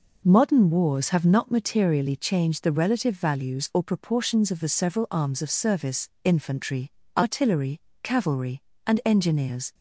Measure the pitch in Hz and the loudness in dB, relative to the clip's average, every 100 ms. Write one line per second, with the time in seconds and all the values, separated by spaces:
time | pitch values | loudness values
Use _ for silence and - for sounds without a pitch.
0 | _ _ 180 196 277 285 180 170 165 135 | _ _ 4 6 6 4 4 2 0 0
1 | 139 180 170 208 - 240 - 220 185 147 | -2 2 4 2 2 -4 -2 0 2 0
2 | 139 135 - 185 165 156 170 151 175 233 | -2 -4 -2 0 0 0 -2 0 0 0
3 | 247 185 160 139 131 131 - - - 175 | -2 -2 -2 -2 -4 -6 -4 -4 -2 -6
4 | - 240 233 226 208 170 160 - 180 220 | -2 -4 0 0 0 -2 -4 -2 -2 -2
5 | 226 165 143 135 151 - 226 190 135 131 | -4 -2 -2 -4 -6 -4 -2 -2 -2 -6
6 | - _ - 165 - 135 - 131 135 _ | -10 _ 0 0 0 -6 -4 -6 -6 _
7 | - - 233 - 262 160 135 147 _ _ | -6 -2 -2 0 0 0 -2 -6 _ _
8 | - 254 175 135 127 131 _ _ - 220 | -4 -2 0 -2 -4 -8 _ _ -2 0
9 | 226 208 175 151 131 123 - _ | 2 2 2 0 -2 -6 -10 _